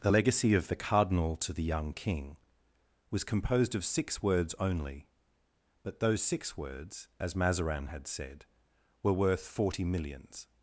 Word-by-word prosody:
The 100 - +4
legacy 110 +1 +6
of 90 - +2
the - - -1
cardinal 90 -6 +3
to 80 - -2
the 80 -1 -2
young 75 -1 -3
king 80 -4 -5 0.7
was - - -1
composed 120 +3 +2
of 100 - -1
six 140 - -1
words 90 -4 +2
only, 75 -7 -3 0.7
but - - -9
those 110 -2 +3
six - - -1
words, 70 -3 -10
as 90 0 -4
Mazarin 85 -6 +1
had 70 -2 -10
said, 70 +2 -8 0.6
were 100 - +5
worth 95 -1 +2
forty 100 -3 -1
millions. 80 -7 -5
90 Hz, 150 wpm, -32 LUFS, 80-100 Hz, 0.7 s, legacy